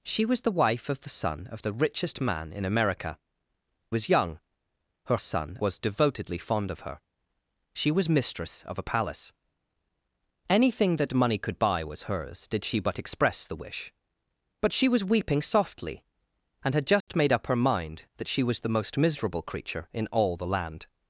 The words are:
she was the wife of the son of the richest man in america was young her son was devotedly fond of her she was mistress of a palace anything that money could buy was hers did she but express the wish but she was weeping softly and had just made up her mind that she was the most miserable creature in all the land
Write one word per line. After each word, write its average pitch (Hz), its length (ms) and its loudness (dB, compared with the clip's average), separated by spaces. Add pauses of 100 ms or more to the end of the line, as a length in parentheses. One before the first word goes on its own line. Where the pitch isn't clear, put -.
she - 220 0
was 240 160 0
the 233 100 2
wife 127 380 2
of 139 120 -4
the - 80 -12
son 82 420 -2
of 110 100 -10
the 104 120 -2
richest 151 460 0
man 80 320 -2
in 95 140 -4
america 95 540 0 (720)
was 113 200 -2
young 95 300 2 (680)
her - 140 2
son 85 400 -2
was 101 200 -2
devotedly 107 580 -2
fond 104 320 -2
of 82 120 -8
her - 180 -10 (760)
she - 160 0
was 165 180 0
mistress - 580 0
of - 120 -6
a 92 60 -6
palace 98 480 -4 (1160)
anything 208 500 4
that 135 180 0
money 117 240 4
could 101 180 -4
buy 90 260 2
was 76 200 -10
hers 80 420 -6
did 107 180 -2
she - 140 -2
but 95 220 -2
express - 440 0
the - 120 -8
wish - 360 -12 (720)
but 202 100 2
she - 160 4
was 233 160 4
weeping 185 380 2
softly - 600 0 (600)
and 135 120 0
had 143 100 2
just - 300 2
made 147 160 4
up - 160 0
her 127 80 2
mind 92 480 0 (140)
that 113 100 -6
she 135 160 0
was 120 160 0
the 113 160 0
most 110 220 -2
miserable 113 440 0
creature - 500 -8
in 110 200 -2
all 98 240 2
the 87 100 -6
land 87 400 -4 (240)